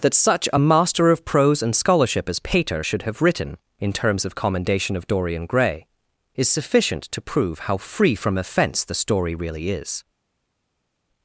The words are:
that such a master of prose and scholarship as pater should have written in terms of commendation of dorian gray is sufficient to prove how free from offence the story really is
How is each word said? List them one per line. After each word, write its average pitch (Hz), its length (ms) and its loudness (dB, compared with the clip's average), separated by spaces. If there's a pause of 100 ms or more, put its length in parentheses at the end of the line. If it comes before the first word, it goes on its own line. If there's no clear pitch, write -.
that 139 140 2
such - 360 2
a 147 60 2
master 160 540 4
of 160 160 0
prose 147 360 2
and 113 140 -2
scholarship 135 540 2
as 87 100 -4
pater 87 440 0
should 95 200 -2
have 110 180 -6
written 82 380 0 (220)
in 101 120 0
terms 101 320 0
of 92 120 -6
commendation 95 600 0
of 87 120 -6
dorian 85 380 0
gray 101 420 0 (480)
is 131 120 0
sufficient - 640 0
to - 120 -8
prove 90 360 -2
how 98 200 -2
free 170 360 0
from 95 240 -2
offence - 460 -2
the - 100 -8
story 90 400 0
really 82 360 -6
is - 340 -8 (1200)